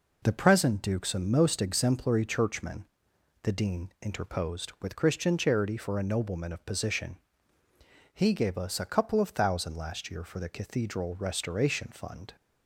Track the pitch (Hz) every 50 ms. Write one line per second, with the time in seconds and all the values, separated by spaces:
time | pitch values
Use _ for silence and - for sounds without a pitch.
0 | _ _ _ _ _ 117 - - - 185 196 185 - 135 107 98 - 101 95 90
1 | - - - 98 90 98 113 143 170 160 - - 104 95 - - - 123 131 127
2 | - 127 120 110 110 110 - - 117 107 - - - 87 82 - - _ _ _
3 | _ _ _ _ _ _ _ _ - 110 98 98 107 98 90 87 87 92 _ _
4 | - 107 98 - - - - 101 85 80 85 85 - - - _ - 95 - -
5 | - 160 151 - - 180 175 165 - 160 123 107 104 101 110 113 - - 101 101
6 | 98 98 107 117 113 104 92 85 85 85 87 - _ - 98 - - 107 - -
7 | - 87 90 - _ _ _ _ _ _ _ _ _ _ _ _ _ _ - -
8 | _ _ _ - 185 214 202 - 117 98 87 104 90 92 - - - - - -
9 | 226 - 226 214 208 - - - 107 98 90 87 - 82 80 80 80 76 - -
10 | - - 92 87 87 - - 95 90 85 - - 101 - - 131 117 110 - 95
11 | 87 87 87 92 101 92 - - - 85 85 98 131 147 - - 110 - - -
12 | - - - - 95 - - _ _ _ _ _ _